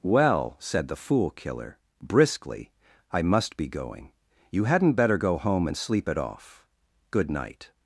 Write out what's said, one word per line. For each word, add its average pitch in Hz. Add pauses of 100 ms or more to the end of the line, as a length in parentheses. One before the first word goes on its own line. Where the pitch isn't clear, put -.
"Well," 95
said 82
the 73
Fool 110
Killer, 60 (240)
briskly, 76 (400)
"I 90
must 90
be 78
going. 65 (380)
You 98
hadn't 165
better 110
go 90
home 95
and 76
sleep 107
it 80
off. - (460)
Good 85
night." 65 (140)